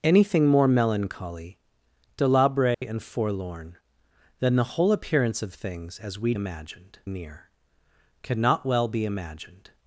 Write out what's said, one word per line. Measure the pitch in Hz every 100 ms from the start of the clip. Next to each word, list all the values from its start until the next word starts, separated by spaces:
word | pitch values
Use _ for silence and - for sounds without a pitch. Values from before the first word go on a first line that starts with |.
Anything | 156 185 202 165 147
more | 143 139
melancholy, | 123 117 104 98 - 90 85 85 - _ _ _ _ _ -
delabre | 135 131 135 135 127 120 110
and | 110
forlorn, | - - 107 98 90 82 80 87 _ _ _ _ _ _
than | 127
the | 123 120
whole | - 185
appearance | 214 - 151 120 104
of | 101
things | - 101 87 85 -
as | 104 95
we | 117
imagined | 110 98 82 78 - 95 -
near, | - 95 80 76 _ _ _ _ _ _ _ _
cannot | - 110 120 143
well | 131 123 117
be | 113
imagined. | 107 101 85 78 - 92 - _